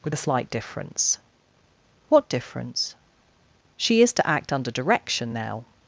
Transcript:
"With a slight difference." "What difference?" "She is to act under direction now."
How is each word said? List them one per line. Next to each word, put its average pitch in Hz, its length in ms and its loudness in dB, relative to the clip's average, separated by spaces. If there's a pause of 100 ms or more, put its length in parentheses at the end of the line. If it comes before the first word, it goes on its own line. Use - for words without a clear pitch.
"With 151 120 -2
a 151 100 -6
slight 123 300 0
difference." - 640 -4 (920)
"What 294 200 6
difference?" - 680 -6 (800)
"She 226 260 4
is 240 100 4
to - 140 2
act 147 260 -2
under 135 160 -2
direction 123 680 -2
now." 110 340 -8 (220)